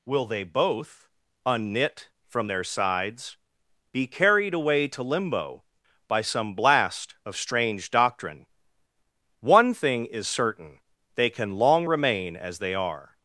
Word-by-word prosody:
Will 135 +1 -1
they 105 -3 -5
both, 90 -4 -2 0.4
unknit 120 +2 -1 0.2
from 120 -3 -3
their 95 -2 -3
sides, 95 +5 -3 0.6
be 130 +1 -2
carried 200 - +4
away 150 -3 +1
to 135 -1 -9
Limbo 160 +8 -4 0.4
by 110 0 +1
some 110 -2 -3
blast - - +3
of - - -10
strange 110 -6 -2
doctrine? 120 +1 +1 0.9
One 240 +2 +7
thing 120 - -1
is 110 -6 -7
certain, 80 -2 -3 0.4
they 120 -1 +3
can 100 -5 -6
long 160 +8 +5
remain 125 - 0
as 90 -1 -10
they 95 - -4
are. 95 -1 -5
120 Hz, 130 wpm, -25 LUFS, 100-145 Hz, 0.9 s, One